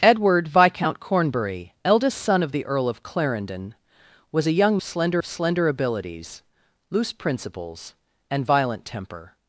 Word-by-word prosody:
Edward, 200 -6 +6
Viscount 180 -1 +4
Cornbury, 115 - -2
eldest 230 +7 +4
son 190 -4 +2
of 160 -5 -2
the 145 -1 -4
Earl 135 -2 -1
of 115 -2 -8
Clarendon, 105 - -5 0.6
was 160 0 0
a - - +3
young 200 +4 +4
slender 170 0 -1
of 170 - -1
slender 170 0 -1
abilities, 100 - -4 0.5
loose 220 +5 -1
principles, 95 - -8 0.4
and 140 -1 -2
violent 135 -5 +1
temper. 95 -7 -12
145 Hz, 140 wpm, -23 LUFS, 110-180 Hz, 0.6 s, Edward